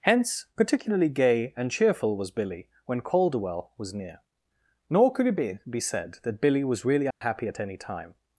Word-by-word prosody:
Hence, 245 - +3
particularly 220 - +2
gay 125 -3 +3
and 125 +1 -3
cheerful 150 - +2
was 95 -2 -6
Billy 95 -2 -6 0.2
when 125 -1 -3
Calderwell 120 - 0
was 100 -4 -9
near. 95 -5 -11 0.7
Nor 230 - +6
could 260 -2 +2
it 235 -6 +1
be 100 - -3
be 120 -1 -4
said 85 0 -4
that 115 -3 -5
Billy 140 -1 +3
was 120 -5 -2
really 140 +1 +3
unhappy 130 - -3
at - - -9
any 95 -2 -6
time. - - -11
125 Hz, 180 wpm, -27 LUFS, -, 0.7 s, Nor